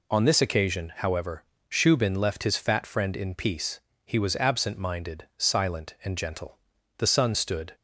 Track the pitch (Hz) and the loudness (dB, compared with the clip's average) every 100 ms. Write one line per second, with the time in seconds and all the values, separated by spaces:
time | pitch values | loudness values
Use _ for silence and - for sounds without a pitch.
0 | _ 107 117 165 123 110 98 90 82 - | _ 4 4 4 4 2 2 -2 -6 -4
1 | 95 90 87 80 _ _ _ - 165 151 | 0 0 -4 -10 _ _ _ 2 4 6
2 | 104 95 104 - 107 - - 107 - - | 4 2 0 0 -2 0 0 0 0 -2
3 | 98 92 95 90 113 82 - - _ _ | -2 -2 -6 -2 -2 -2 -6 -8 _ _
4 | _ 117 101 95 131 123 107 101 92 87 | _ 0 0 2 0 0 -4 -2 -4 -4
5 | 85 80 - _ - 110 95 85 80 - | -6 -10 -16 _ 0 2 0 -2 -8 -10
6 | 98 92 82 80 73 _ _ _ _ - | -6 -4 -4 -8 -14 _ _ _ _ -4
7 | 113 - 123 104 - 85 80 - | 0 2 2 0 -2 -4 -6 -14